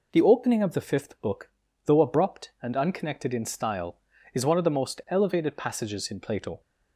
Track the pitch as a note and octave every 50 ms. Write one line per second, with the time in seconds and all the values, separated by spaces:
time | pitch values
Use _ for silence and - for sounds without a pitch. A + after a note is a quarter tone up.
0 | _ _ - E3 D#3 F3+ A#3+ A#3+ - B3 A#3+ G#3+ G#3 F3+ - D3 - - - C#3
1 | - - - _ - A2 G2+ - - _ _ _ _ _ _ _ _ - D3 D#3
2 | D#3 A#2+ - D3 F#3 G3 - - - - _ _ - A#2+ A#2+ C3 C#3 F3+ F#3 -
3 | - D3+ C#3 - - C3 B2 A#2+ A2+ - - - B2 A2+ G#2 F#2 F2 F2 - _
4 | _ _ _ _ _ - _ B2+ A#2 C#3+ E3 F3+ E3+ E3+ D3 C#3 C3 - - -
5 | - - E3+ F#3+ G#3 F3+ - F3 D#3 D3 - - - A#2+ - - A#2+ G#2+ G#2 G2
6 | - - G#2+ F#2 - - A2 F#2+ - - E2 - _ _ _ _ _ _ _